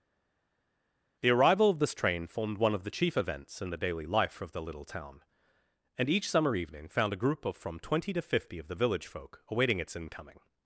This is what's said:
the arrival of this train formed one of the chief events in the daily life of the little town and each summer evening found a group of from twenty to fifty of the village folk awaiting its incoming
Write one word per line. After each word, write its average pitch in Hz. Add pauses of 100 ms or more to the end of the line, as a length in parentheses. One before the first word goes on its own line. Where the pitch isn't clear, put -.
(1200)
the 123
arrival 175
of 160
this 147
train 87
formed 107
one 107
of 95
the 104
chief 175
events 80
in 92
the 82
daily 82
life 95
of 85
the 87
little 78
town 69 (760)
and 127
each 202
summer 156
evening 78
found 104
a 92
group 139
of 95
from 85
twenty 170
to 170
fifty -
of 78
the 90
village 101
folk -
awaiting 113
its -
incoming 78 (240)